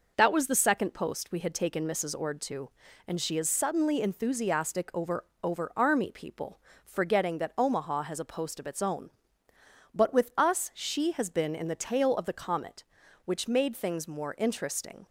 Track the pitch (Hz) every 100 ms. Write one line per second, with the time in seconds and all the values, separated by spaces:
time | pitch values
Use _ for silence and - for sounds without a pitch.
0 | _ - 220 320 269 262 226 202 190 -
1 | 175 - - - 175 - 175 160 156 143
2 | 151 143 156 147 - 139 131 _ - -
3 | - 175 - 160 160 - 277 330 302 294
4 | 202 - 226 254 214 156 160 180 175 175
5 | 170 175 - _ 175 175 165 - 262 294
6 | 196 - - - - - - - - -
7 | 175 202 185 160 160 - 262 220 156 147
8 | 151 156 160 - 160 - 143 - 196 156
9 | - _ _ _ _ _ - - - -
10 | 220 254 240 - 320 370 - - - -
11 | 320 320 190 170 156 160 160 160 - 254
12 | 269 - 180 - - 170 107 - _ _
13 | - - - 180 - 247 277 226 190 170
14 | 156 147 147 - 226 233 147 - - -
15 | -